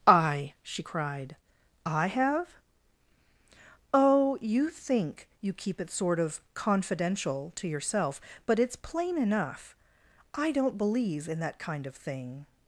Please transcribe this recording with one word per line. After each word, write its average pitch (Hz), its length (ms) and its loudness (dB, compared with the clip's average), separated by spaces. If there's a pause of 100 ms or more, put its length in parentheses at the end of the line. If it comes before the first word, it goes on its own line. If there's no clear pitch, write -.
"I!" 147 460 6 (100)
she - 200 -8
cried. 143 560 -6 (480)
"I 160 220 0
have?" 269 520 -2 (1300)
"Oh, 277 480 6
you 233 280 2
think 226 600 -2 (120)
you 196 120 -2
keep - 280 -6
it 160 100 -8
sort 175 280 0
of 160 220 -2 (140)
confidential 175 1000 -2
to 196 100 -8
yourself, 151 540 -2 (260)
but 220 120 4
it's 247 180 0
plain 349 400 -4
enough! 202 600 -2 (580)
I 311 160 0
don't 262 260 0
believe 208 500 0
in 160 120 -4
that 160 200 -4
kind 147 280 -6
of 135 80 -10
thing." 135 520 -10 (220)